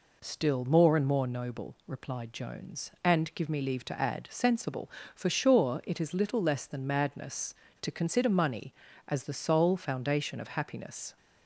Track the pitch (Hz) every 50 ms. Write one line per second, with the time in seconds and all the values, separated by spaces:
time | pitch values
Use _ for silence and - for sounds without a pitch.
0 | _ _ _ _ - - - _ 165 151 135 127 127 127 151 165 175 160 156 156
1 | 139 135 139 139 131 123 123 123 123 123 117 117 90 - - _ _ - 131 -
2 | - - 127 123 117 113 - - 127 117 117 110 107 - - - - - - _
3 | - 175 175 156 160 - _ - 165 151 156 143 139 135 131 127 - - - -
4 | 135 120 117 - - - - - - 247 240 226 - - - - - - - -
5 | - - - - - 180 - - - 269 262 220 147 123 123 - - - 180 -
6 | 165 147 - 180 208 202 - 233 185 156 143 131 - - - 135 131 139 139 143
7 | 143 139 - - - 139 - - - - - _ - - _ _ - - - -
8 | 165 170 - 240 233 240 196 180 165 143 120 104 - 131 _ - - - - -
9 | _ - 151 131 - - 139 - - - 160 160 165 175 190 180 - - 131 127
10 | 123 143 143 147 143 - - 117 113 - - 156 143 - - 123 - - - -
11 | - - - _ _ _ _ _ _